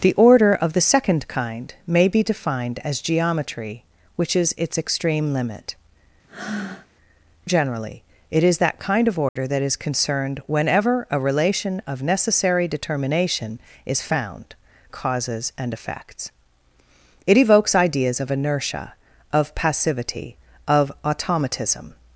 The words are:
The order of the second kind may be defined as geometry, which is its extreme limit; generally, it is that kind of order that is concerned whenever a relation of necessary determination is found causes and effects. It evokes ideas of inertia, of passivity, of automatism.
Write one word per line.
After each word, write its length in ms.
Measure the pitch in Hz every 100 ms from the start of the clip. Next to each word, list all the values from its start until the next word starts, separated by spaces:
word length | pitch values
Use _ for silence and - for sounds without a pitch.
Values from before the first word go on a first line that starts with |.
The 120 | 185
order 420 | - 233 247 208
of 180 | 202 165
the 80 | 175
second 460 | - 269 - 165 -
kind 440 | 139 117 113 127 -
may 220 | - 170 185
be 160 | 220
defined 560 | 208 202 165 127 123 120
as 180 | 147 139
geometry, 840 | - 160 170 160 143 - 110 117 _ _ _
which 200 | - 170
is 200 | 185 170 -
its 180 | 165
extreme 560 | - - - 165 156 151
limit; 440 | 135 120 104 - - _ _ _ _ _ - 202 208 196 190 _ _ _ _ _ _
generally, 600 | - 175 139 117 107 113 _ _ _
it 140 | 160
is 160 | 175 170
that 180 | 165 -
kind 300 | - 208 226
of 100 | 165
order 300 | 139 - 131
that 160 | 139
is 120 | 139 -
concerned 640 | 156 139 - 139 135 135 -
whenever 600 | 151 151 175 214 247 -
a 80 | 147
relation 640 | 135 139 175 202 196 185 -
of 160 | 131
necessary 640 | 139 185 - - 185 180 175
determination 880 | 156 - 147 135 156 180 - 110 113 - - -
is 160 | 135
found 520 | - 156 104 78 - - _ _ _
causes 640 | - 131 127 123 113 120 -
and 160 | 123
effects. 580 | 113 - - - - - _ _ _ _ _ _ _ _ _
It 120 | - 202
evokes 380 | 226 208 214
ideas 460 | 190 180 139 127 123
of 100 | 135
inertia, 600 | 139 143 143 - - - - _ _ _
of 220 | 151 147
passivity, 840 | - 160 - 165 127 117 - 117 - _ - -
of 240 | 147 143 -
automatism. 920 | 151 151 - 170 135 - 113 - 123 - _